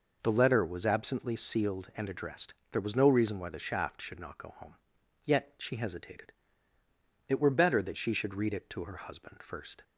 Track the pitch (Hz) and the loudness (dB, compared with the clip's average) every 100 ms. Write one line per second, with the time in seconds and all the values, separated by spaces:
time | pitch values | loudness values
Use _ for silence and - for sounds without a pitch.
0 | _ _ 117 110 127 123 85 90 104 107 | _ _ 0 4 6 6 2 0 0 0
1 | - 131 - 113 - 117 104 95 92 - | 0 -4 -4 -4 -2 0 0 -2 -8 -8
2 | 101 87 82 - - - _ 113 101 110 | -8 -6 -10 -10 -16 -16 _ -4 -2 6
3 | 139 127 110 101 87 78 - 104 82 - | 6 6 4 -2 -8 -8 -4 -2 -4 -6
4 | - 87 82 - - - 78 - _ _ | -14 -12 -14 -14 -16 -16 -20 -20 _ _
5 | _ _ - 143 - _ - 110 110 87 | _ _ 0 0 0 _ -10 -6 -6 -6
6 | - - - _ _ _ _ _ _ _ | -14 -18 -20 _ _ _ _ _ _ _
7 | _ _ - 131 147 131 175 117 95 82 | _ _ -4 2 4 6 4 4 0 -4
8 | - 107 104 98 107 98 _ - 92 90 | -2 -2 -4 -2 -2 -2 _ -8 -8 -10
9 | - - - - - 80 - - _ | -12 -14 -18 -20 -12 -12 -12 -18 _